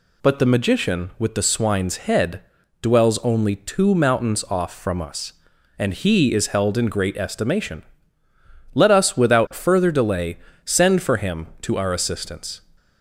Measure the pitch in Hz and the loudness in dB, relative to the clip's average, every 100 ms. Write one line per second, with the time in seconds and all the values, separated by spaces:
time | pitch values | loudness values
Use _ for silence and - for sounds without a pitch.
0 | _ _ 139 139 123 123 123 247 - 87 | _ _ 0 4 2 2 2 0 0 -4
1 | 90 - 110 107 - - 110 98 92 - | -6 -4 -4 0 -2 0 0 0 -2 -4
2 | - 220 87 85 _ _ _ _ 113 120 | -2 0 0 -6 _ _ _ _ 2 4
3 | 113 110 120 113 104 101 - - 196 185 | 4 0 -2 0 0 -2 -6 0 0 2
4 | 139 127 113 107 - 92 87 - 98 90 | 0 0 -2 -4 -4 -4 -6 -6 -6 -6
5 | 73 - - _ _ _ _ - 101 90 | -6 -10 -12 _ _ _ _ -6 -6 -2
6 | 190 214 127 107 - 101 104 110 117 104 | 0 2 2 2 0 0 0 0 -2 0
7 | 95 101 95 - 113 196 - 78 - _ | -2 -4 -8 -4 -4 -4 -6 -14 -16 _
8 | _ _ _ _ _ - - 127 202 196 | _ _ _ _ _ -20 -6 2 4 6
9 | 190 - 120 117 113 - - 185 180 143 | 2 2 4 4 2 -2 2 2 2 0
10 | 110 92 85 85 - _ - - 180 185 | 0 0 -4 -8 -18 _ -4 2 4 2
11 | - 113 95 82 80 - - 98 95 87 | 0 -2 -2 -6 -10 -12 -6 -2 -2 -4
12 | - 85 - 82 - - _ _ _ _ | -4 -6 -10 -12 -14 -16 _ _ _ _